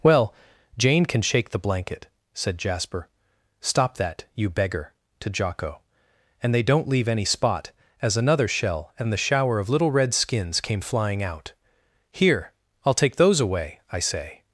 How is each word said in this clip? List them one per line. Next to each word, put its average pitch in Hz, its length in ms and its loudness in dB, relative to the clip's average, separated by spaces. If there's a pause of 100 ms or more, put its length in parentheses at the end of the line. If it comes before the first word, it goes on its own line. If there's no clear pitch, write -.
"Well, 147 300 6 (440)
Jane 143 280 4
can 117 160 -2
shake - 300 0
the 104 80 -4
blanket," 92 480 -6 (260)
said - 240 -6
Jasper. 90 500 -6 (520)
"Stop - 380 0
that, 87 280 -6 (100)
you 104 140 -2
beggar!" 92 440 -4 (260)
to - 100 -6
Jocko. 87 520 -6 (600)
"And 120 120 0
they 120 100 2
don't 139 240 2
leave 127 200 0
any 110 180 0
spot," - 460 -2 (300)
as 110 160 0
another 131 300 2
shell 87 500 -4
and 113 160 -2
the 98 40 -2
shower 131 420 0
of 98 100 -4
little 156 220 2
red 131 220 2
skins 92 460 -2
came 104 220 -4
flying 101 420 -2
out. 82 300 -8 (600)
"Here, 147 400 2 (340)
I'll 135 80 4
take 139 220 2
those 180 240 4
away, 92 400 -2 (120)
I 110 80 -4
say." - 440 -6 (100)